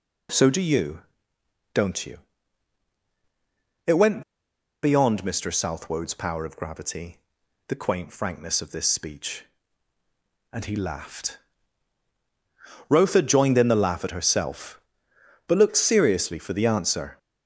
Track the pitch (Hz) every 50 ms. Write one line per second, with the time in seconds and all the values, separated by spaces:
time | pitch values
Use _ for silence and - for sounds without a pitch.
0 | _ _ _ _ _ - - - 135 135 135 185 185 160 147 117 82 73 80 -
1 | _ _ _ _ _ _ _ _ _ _ _ _ _ _ _ - 104 95 90 -
2 | - - - 73 _ _ _ _ _ _ _ _ _ _ _ _ _ _ _ _
3 | _ _ _ _ _ _ _ _ _ _ _ _ _ _ _ _ _ - 170 165
4 | 208 220 196 - - _ _ _ _ _ _ _ _ _ _ _ - 147 143 139
5 | 139 120 110 98 87 95 85 - - 92 - - - 90 80 78 - - 82 80
6 | 85 - - - - 87 82 80 80 78 - - 85 80 80 85 - - - 80
7 | 85 85 - _ _ _ _ _ _ _ _ _ _ - 131 - - - 92 92
8 | 85 80 - - 113 90 87 - 85 82 - - 82 78 - 80 - - - -
9 | - 78 76 71 - - - - - _ _ _ _ _ _ _ _ _ _ _
10 | _ _ _ _ _ _ _ _ _ _ - 113 101 107 107 104 95 85 76 73
11 | - - - - - - - - _ _ _ _ _ _ _ _ _ _ _ _
12 | _ _ _ _ _ _ _ _ _ _ _ _ - - - - - _ 143 160
13 | 190 185 - 196 160 120 139 135 139 135 127 123 120 120 113 107 101 90 87 82
14 | - 92 87 87 - - - 104 85 67 - - - - - _ _ _ _ _
15 | _ _ _ _ _ _ _ _ _ - 170 190 214 208 - - - - 233 214
16 | 170 117 95 87 - - 85 80 - - 92 95 110 113 110 104 82 - - 87
17 | 71 69 - _ _ _ _ _ _